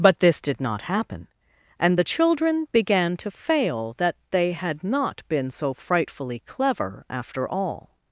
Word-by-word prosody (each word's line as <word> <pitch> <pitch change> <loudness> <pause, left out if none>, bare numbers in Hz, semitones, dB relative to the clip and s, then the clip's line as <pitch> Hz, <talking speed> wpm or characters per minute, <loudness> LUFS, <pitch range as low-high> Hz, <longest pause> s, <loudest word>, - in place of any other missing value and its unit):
But 190 -2 +8
this 175 -4 +6
did 140 -2 -2
not 110 -6 -2
happen, 210 +6 -3 0.5
and 175 +1 +4
the 180 - +4
children 325 - +3
began 190 -6 +3
to 205 - -5
fail 155 - -1
that 175 -1 +1
they 180 -1 +2
had 170 -3 -4
not 275 +8 -1
been 140 -6 -1
so 135 +1 -3
frightfully 135 -6 -2
clever 255 - -2
after 125 +1 -5
all. 190 -2 -5
175 Hz, 155 wpm, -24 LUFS, 135-215 Hz, 0.5 s, But